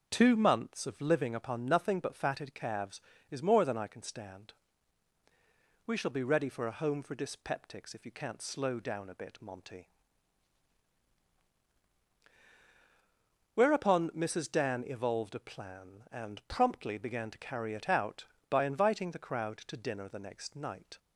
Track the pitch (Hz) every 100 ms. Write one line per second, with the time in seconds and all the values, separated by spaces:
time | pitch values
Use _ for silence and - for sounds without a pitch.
0 | _ - 240 226 208 117 120 - 139 -
1 | 143 165 127 113 - 120 123 170 190 190
2 | - - 147 135 139 - 127 104 98 -
3 | - - _ 139 165 226 151 113 104 123
4 | - - 101 95 110 _ _ _ _ _
5 | _ _ _ _ _ _ _ _ - 226
6 | 170 131 123 151 139 - 113 110 156 147
7 | - 139 139 - - - - 101 - -
8 | 120 - 139 - - - 135 123 107 104
9 | 95 92 98 - 104 92 - 92 87 _
10 | _ _ _ _ _ _ _ _ _ _
11 | _ _ _ _ _ _ _ _ _ _
12 | _ _ _ _ - - - _ _ _
13 | _ _ _ _ _ - 269 302 202 180
14 | 165 160 165 180 147 156 139 127 127 123
15 | 120 117 107 117 - - 98 95 92 98
16 | - 127 110 104 _ - 254 - 113 107
17 | 110 117 110 - - 127 110 107 - 175
18 | 107 - - _ _ 135 139 139 208 214
19 | 180 160 - 123 107 107 - 131 117 101
20 | 98 107 98 - - 147 143 95 - -
21 | _